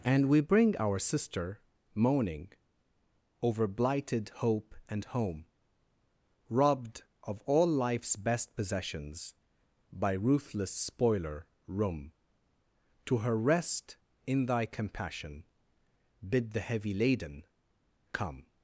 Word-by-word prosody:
And 135 +2 +4
we 150 +1 +7
bring 205 +7 +5
our 100 -2 0
sister, 100 - +1 0.3
moaning 110 - +1 0.9
Over 115 -2 +1
blighted 125 +1 -1
hope 110 -2 -1
and 105 -1 -5
home; 90 -10 -4 1.0
Robbed 130 -2 +2 0.2
of 105 -1 -8
all 155 +5 +5
life's 120 -6 +2
best 115 +3 -1
possessions 90 -7 -5 0.6
By 95 +1 -1
ruthless 110 -2 0
spoiler 95 - +1 0.2
Rum, 90 -7 -4 0.9
To 130 -3 +2
her 115 0 0
rest 155 +9 +1 0.3
in 130 0 +1
Thy 120 -3 +1
compassion, 90 -8 -8 0.8
Bid 115 0 0
the 115 - -2
heavy 110 -4 -4
laden 95 - 0 0.7
"Come." 65 - -6
115 Hz, 105 wpm, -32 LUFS, 100-130 Hz, 1.0 s, we